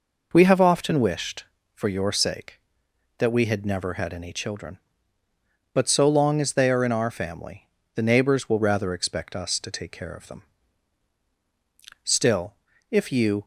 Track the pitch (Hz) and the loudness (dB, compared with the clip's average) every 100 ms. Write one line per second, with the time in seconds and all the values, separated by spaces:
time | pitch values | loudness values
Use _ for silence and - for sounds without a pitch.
0 | _ _ _ 170 180 185 185 170 - 156 | _ _ _ 6 6 6 4 2 0 0
1 | 107 - - - - _ _ _ 107 95 | 0 -2 -10 -12 -18 _ _ _ -4 -2
2 | 98 - - - - - _ _ _ _ | -2 0 -2 -4 -14 -20 _ _ _ _
3 | _ _ 120 120 113 107 101 95 92 90 | _ _ 0 2 0 -2 -2 -4 -4 -6
4 | 85 87 85 - 110 104 76 92 _ _ | -8 -8 -12 -10 -8 -10 -12 -16 _ _
5 | _ _ _ _ _ _ _ 135 127 - | _ _ _ _ _ _ _ -2 0 4
6 | 143 147 143 147 139 - 131 127 123 113 | 4 4 2 2 0 2 2 2 0 -2
7 | 113 - 85 82 - - _ _ _ - | -4 -6 -10 -8 -14 -16 _ _ _ -2
8 | 113 120 131 135 - 110 104 101 95 90 | 4 4 4 0 0 2 2 2 -2 -4
9 | - 87 - 98 87 - - - 85 - | -6 -6 -8 -10 -6 -6 -8 -12 -12 -12
10 | 85 78 - - _ _ _ _ _ _ | -12 -12 -16 -20 _ _ _ _ _ _
11 | _ _ _ _ _ _ _ _ - _ | _ _ _ _ _ _ _ _ -20 _
12 | - - 127 98 87 _ _ _ _ 214 | -2 2 2 0 -4 _ _ _ _ -2
13 | - 131 110 101 | 0 0 2 0